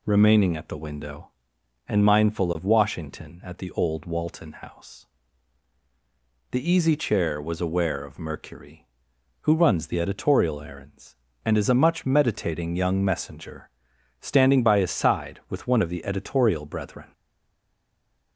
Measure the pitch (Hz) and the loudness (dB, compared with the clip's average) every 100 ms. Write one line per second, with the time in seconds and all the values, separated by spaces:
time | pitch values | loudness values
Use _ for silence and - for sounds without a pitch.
0 | - 101 107 107 95 80 - 76 78 73 | 4 6 6 6 2 -2 -6 -8 -8 -8
1 | 73 73 - _ _ _ _ _ - 107 | -10 -12 -16 _ _ _ _ _ -2 2
2 | 104 107 107 104 90 82 92 110 104 - | 4 4 2 2 -2 0 2 2 2 -2
3 | 73 - 76 85 92 90 92 - 87 80 | -10 -12 -14 -12 -14 -10 -8 -2 -2 -2
4 | 85 82 82 - 80 - - - - - | -4 -4 -4 -8 -16 -14 -18 -18 -20 -20
5 | _ _ _ _ _ _ _ _ _ _ | _ _ _ _ _ _ _ _ _ _
6 | _ _ _ _ _ 127 156 180 160 151 | _ _ _ _ _ -4 2 2 2 0
7 | - 101 85 76 76 82 85 87 82 71 | 0 2 2 -2 -4 -4 0 0 0 -2
8 | 71 67 80 78 - - 71 - _ _ | -8 -8 -6 -6 -10 -16 -16 -20 _ _
9 | _ _ _ _ - 156 160 90 - 85 | _ _ _ _ 0 2 2 2 -2 -2
10 | 87 98 - 135 85 73 71 71 69 _ | -2 -2 0 2 2 -4 -10 -14 -18 _
11 | - _ _ _ 113 107 104 123 160 165 | -20 _ _ _ 0 2 4 4 2 2
12 | 131 143 131 - 95 82 82 87 92 95 | 0 2 2 -2 -4 -4 -4 0 0 2
13 | 98 85 - 78 78 76 - _ _ _ | 0 -2 -6 -14 -14 -16 -18 _ _ _
14 | _ _ - 135 131 135 117 104 92 - | _ _ -2 2 4 4 4 4 2 0
15 | 131 90 71 73 _ 110 - 123 85 87 | 0 0 -6 -16 _ -8 0 2 2 -2
16 | - 98 - 135 120 80 76 80 73 - | -4 -6 -2 0 2 0 -4 -8 -8 -14
17 | - _ _ _ _ _ _ _ _ _ | -18 _ _ _ _ _ _ _ _ _
18 | _ _ _ | _ _ _